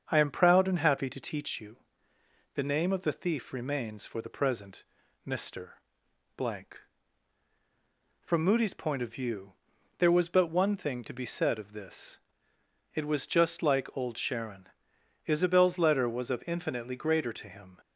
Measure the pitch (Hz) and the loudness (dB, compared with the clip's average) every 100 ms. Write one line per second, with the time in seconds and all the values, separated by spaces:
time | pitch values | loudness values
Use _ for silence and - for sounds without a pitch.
0 | - 156 147 - 175 180 185 175 156 139 | 2 2 2 4 6 6 4 2 2 2
1 | 131 139 - 151 - - 104 - _ _ | -2 -4 -6 -4 -4 -6 -8 -18 _ _
2 | _ _ _ _ _ - 139 143 180 190 | _ _ _ _ _ -4 0 2 2 2
3 | 160 - 175 151 - 127 127 147 113 107 | 0 0 -2 -2 -4 -6 -2 -2 -4 -6
4 | - 117 - - 135 110 98 - _ _ | -6 -6 -8 0 0 0 -6 -16 _ _
5 | _ _ - 131 - - 90 - _ _ | _ _ -6 -2 -2 -4 -12 -16 _ _
6 | _ _ _ - 123 101 98 - _ _ | _ _ _ -4 -4 -4 -12 -20 _ _
7 | _ _ _ _ _ _ _ _ _ _ | _ _ _ _ _ _ _ _ _ _
8 | _ _ - 160 165 226 220 - 160 139 | _ _ -2 0 2 2 0 -2 -4 -4
9 | 120 - 123 104 98 _ _ _ _ _ | -6 -4 -4 -4 -10 _ _ _ _ _
10 | 175 175 165 185 170 165 202 202 151 123 | 4 4 4 2 2 2 0 0 -4 -4
11 | 117 127 127 - 156 110 101 104 95 - | -8 -6 -4 0 0 0 -6 -12 -12 -12
12 | - - _ _ _ _ _ _ _ - | -12 -14 _ _ _ _ _ _ _ -6
13 | 147 147 - 175 165 - 160 139 - 143 | -2 -2 2 4 4 2 2 2 0 -4
14 | 127 117 - 120 110 98 92 _ _ _ | -4 -4 -4 -4 -6 -12 -20 _ _ _
15 | _ _ - 151 175 180 180 175 165 139 | _ _ 0 2 4 6 6 4 4 4
16 | 123 117 120 123 - 170 165 127 120 127 | 2 0 -2 -4 -2 -4 -4 -6 -6 -4
17 | 156 160 123 - 98 107 92 92 _ | 0 0 0 -6 -10 -14 -18 -20 _